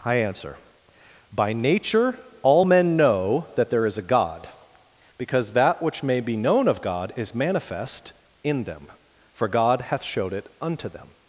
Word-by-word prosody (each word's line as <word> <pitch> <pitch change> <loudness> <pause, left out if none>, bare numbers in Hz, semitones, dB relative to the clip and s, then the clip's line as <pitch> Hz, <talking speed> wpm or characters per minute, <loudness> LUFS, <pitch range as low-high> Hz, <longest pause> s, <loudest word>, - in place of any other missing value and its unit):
I 120 0 0
answer: 110 -5 -3 0.7
By 105 0 0
nature 215 - +1 0.2
all 145 +8 +6
men 180 -2 +5
know 145 - +3
that - - +1
there 115 -2 +2
is 110 0 -3
a 95 -5 -8
God, - - 0 0.7
"because 125 -3 -2
that 145 +8 +3
which 160 -1 -3
may 125 -3 0
be 115 -2 -4
known 260 - +3
of - - +2
God 90 -1 -5
is - - -6
manifest - - -4 0.3
in 145 -4 -2
them, 75 -6 -13 0.5
for - - -2
God 120 +2 +2
hath 135 +1 -4
showed 95 - -4
it 100 +1 -7
unto 165 -1 -5
them. - - -18
125 Hz, 165 wpm, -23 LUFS, 110-160 Hz, 0.7 s, all